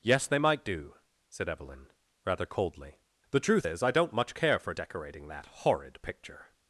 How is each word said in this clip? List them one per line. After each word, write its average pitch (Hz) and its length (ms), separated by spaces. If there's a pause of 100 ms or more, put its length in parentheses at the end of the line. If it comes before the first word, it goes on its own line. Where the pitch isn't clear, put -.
"Yes, 127 240
they 143 140
might 151 260
do," 82 300 (340)
said - 180
Evelyn, 69 440 (340)
rather 90 220
coldly. 73 500 (320)
"The 139 100
truth 196 280
is 160 180
I - 80
don't 160 220
much 117 200
care 139 280
for 90 120
decorating 76 580
that 76 180
horrid - 560
picture." - 480 (200)